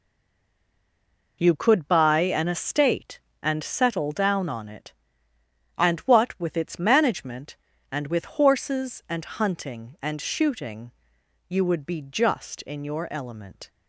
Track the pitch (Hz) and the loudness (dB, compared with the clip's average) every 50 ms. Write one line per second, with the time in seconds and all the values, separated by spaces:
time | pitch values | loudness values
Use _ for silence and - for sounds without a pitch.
0 | _ _ _ _ _ _ _ _ _ _ _ _ _ _ _ _ _ _ _ _ | _ _ _ _ _ _ _ _ _ _ _ _ _ _ _ _ _ _ _ _
1 | _ _ _ _ _ _ _ _ 170 175 160 _ - 233 220 180 151 _ 180 165 | _ _ _ _ _ _ _ _ 2 2 2 _ 4 4 4 4 4 _ 4 6
2 | 156 156 151 156 175 185 139 135 160 175 175 - - - - - 294 262 151 - | 6 6 6 4 2 2 0 0 0 -2 -2 -4 -6 -2 2 2 4 4 2 0
3 | - - - - _ _ _ _ - 156 156 156 - - - - - 247 - 180 | -4 -14 -18 -18 _ _ _ _ -4 -2 -2 -2 -4 -8 0 2 2 2 2 0
4 | 147 147 143 - 196 202 202 196 185 160 127 113 107 104 107 - _ - _ _ | -4 -4 -2 0 0 0 0 0 -2 -2 -4 -6 -8 -10 -14 -16 _ -20 _ _
5 | _ _ _ _ _ _ _ _ _ _ _ _ _ _ _ - 175 175 170 160 | _ _ _ _ _ _ _ _ _ _ _ _ _ _ _ 0 0 0 0 0
6 | - - 254 214 240 - - _ 175 156 - 170 165 - - - 170 208 254 302 | 4 6 6 6 6 4 -4 _ -6 -4 -2 -4 -4 -4 -6 -2 2 4 4 4
7 | 311 254 180 - - 131 120 127 147 - - _ _ _ _ _ _ _ 131 147 | 4 2 0 -2 -8 -8 -10 -10 -12 -14 -18 _ _ _ _ _ _ _ -6 -6
8 | 147 143 165 170 - - - - 294 277 269 254 - - 269 262 262 254 - - | -4 -2 -2 -2 -4 -4 0 4 4 4 4 2 -2 -4 -4 -4 -4 -6 -10 -14
9 | _ - 165 165 - - - - 220 202 175 - - 139 123 113 113 117 147 _ | _ -6 -6 -6 -6 -10 -4 -2 -2 -2 -2 -4 -6 -10 -10 -10 -12 -16 -14 _
10 | - 151 151 147 - - - - 311 302 247 - 151 113 107 110 117 120 _ _ | -6 -6 -6 -4 -6 -8 -2 0 0 0 0 -2 -8 -10 -10 -10 -14 -16 _ _
11 | _ _ _ _ _ _ _ _ _ _ 180 190 190 175 175 160 139 - 180 156 | _ _ _ _ _ _ _ _ _ _ -2 0 2 2 0 0 -2 -4 -6 -6
12 | 139 139 - - 233 208 - - - - - - - - 147 147 143 147 147 156 | -6 -8 -2 0 0 0 0 -2 -8 -16 -16 -14 -10 -10 -8 -8 -6 -6 -6 -6
13 | 170 - - 151 131 123 113 107 104 95 - _ - _ _ _ _ | -6 -6 -8 -8 -8 -8 -10 -12 -12 -14 -14 _ -20 _ _ _ _